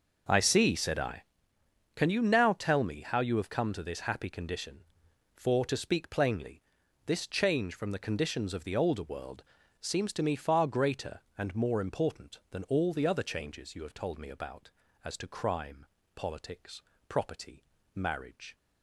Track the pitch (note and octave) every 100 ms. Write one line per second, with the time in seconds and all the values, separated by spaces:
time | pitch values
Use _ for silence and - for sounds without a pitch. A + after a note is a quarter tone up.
0 | _ _ - G2 - G3 A3 E2+ - D#2
1 | B1+ B1 _ _ _ _ _ _ _ -
2 | D3+ G#3+ A3 A3+ A#3 G3 - D3 G2+ D2
3 | - A#2+ B2 A2+ F#2+ - A2+ F#2 E2 E2+
4 | - G#2+ F#2 - E2+ F2 - C#2 - _
5 | _ _ _ _ B2+ B2 B2 - - E3+
6 | - - C#3 G2+ C2 - _ _ _ _
7 | - E3+ - - G3 D3+ F#2 - G#2+ G2
8 | - G#2 D#3+ - G2+ F#2 E2+ G2+ F3 G#2
9 | D#2+ C#2+ C2 C2 _ _ _ _ - F3
10 | G#3 - D3+ C#3+ - D#3+ D#3 B2 C#3 C3+
11 | - - _ - G2+ G2 A#2+ A2+ F#2+ -
12 | D#3+ - - - _ F#2+ F#2 C#3 F3+ D#3+
13 | D3+ F3 - E2 D2 - D2 - D#2 -
14 | G2 D2+ C#2+ C2+ D2 C2+ - _ _ _
15 | - - - - A2+ F2 C#2+ C#2 - _
16 | _ - F2+ D#2 - F2+ - - _ _
17 | _ - - - - C2 _ _ _ -
18 | F#2 D2 B1+ - - - _ _